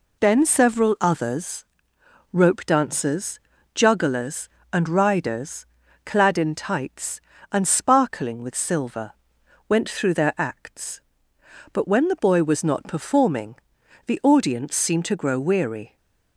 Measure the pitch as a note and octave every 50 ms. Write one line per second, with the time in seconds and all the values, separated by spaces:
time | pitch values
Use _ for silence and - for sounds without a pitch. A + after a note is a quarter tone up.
0 | _ _ _ _ A#3 G3+ G#3+ B3+ D#4 - - - B3 A#3+ A3+ A#3 A3+ A3 G#3+ _
1 | - F3 E3 - A#2+ A#2 B2 D3+ F3 - - - _ _ _ _ _ _ _ _
2 | _ _ _ _ _ _ - F3 F#3+ - F#3+ - - - E3 D3+ D3+ A#2 - -
3 | - C#3+ C#3+ F#3 - - - - _ _ _ _ _ _ _ - A3+ A3 A3+ F3
4 | - C#3+ B2+ B2 A#2+ C3 - - - _ _ _ _ _ - F3+ E3+ D3+ E3 F#3+
5 | G3 G#3 G3+ F3+ - A#2+ A2+ A2+ C3+ - - - - _ _ _ _ _ _ _
6 | _ - - G#3 G3 G3 F#3+ F3+ D#3+ D#3 D3+ - - - G3+ D3+ C3 - _ -
7 | - - - - _ _ _ - - _ - G3+ F#3+ - - - - - C4 C4+
8 | C4 - - - C3+ A#2+ A#2 A#2 A#2+ B2+ - - - - F#3 D#3 C3+ A#2+ - A2+
9 | A2 G#2+ - _ _ _ _ _ _ _ _ _ _ _ G#3 A3 - - - -
10 | - F#3+ E3 E3 D3+ D3+ - - D#3+ B2+ - _ _ - _ - - - - -
11 | _ _ _ _ _ _ _ _ _ - - - - - _ G3 - E3+ G3 A#3+
12 | D4+ F#4 F#4 _ - G3 F3+ F3 D#3+ D3+ D3+ - - D#3+ C#3 - - - - D#3+
13 | - - - C#4+ C4+ G3+ C#3+ A#2 G#2+ G#2+ - _ _ _ _ _ _ _ - _
14 | _ - - - - F#3 D4 F#3+ - D3+ A#2+ A#2 C3 D3 - - - - E3+ E3
15 | E3+ - G#3+ F3 - C#3 C3 B2+ C3+ E3 G3 G3 D#3 A2+ A2+ A2 G#2 - _ _
16 | _ _ _ _ _ _ _